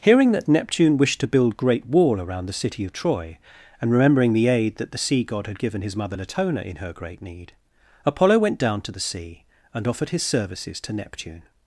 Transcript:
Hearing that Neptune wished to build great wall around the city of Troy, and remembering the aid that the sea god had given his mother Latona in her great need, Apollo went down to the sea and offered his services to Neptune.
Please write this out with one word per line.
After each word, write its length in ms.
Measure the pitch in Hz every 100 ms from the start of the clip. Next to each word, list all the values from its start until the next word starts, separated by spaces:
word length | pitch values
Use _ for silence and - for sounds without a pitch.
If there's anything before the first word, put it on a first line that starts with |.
Hearing 300 | 202 254 262
that 160 | 214 -
Neptune 500 | 156 147 - 165 143
wished 220 | 139 -
to 80 | 123
build 280 | 135 120
great 300 | 107 127 120
wall 340 | 110 156 160 101
around 280 | 90 92 92
the 60 |
city 300 | - 113 -
of 80 | 95
Troy, 440 | - 175 113 80 82 _ - - _
and 120 | 117
remembering 420 | 120 139 135 120
the 140 | 113 117
aid 300 | 123 110 -
that 140 | -
the 60 | 120
sea 260 | - 135
god 220 | 113 104
had 140 | 101 98
given 240 | 117 -
his 120 | 107
mother 220 | 98 101
Latona 460 | 95 95 - 190 127
in 160 | 98 82
her 160 | 90
great 280 | 82 85 87
need, 300 | 98 85 87 _ _ _ _ _ -
Apollo 320 | - 185 220
went 220 | 208 -
down 200 | 117 104
to 100 | -
the 80 | 98
sea 420 | - 90 85 82 _ _ _
and 140 | 123 110
offered 220 | 120 151
his 120 | 170
services 580 | - 131 98 95 - 87
to 120 | -
Neptune. 540 | 107 - - 85 82 _ _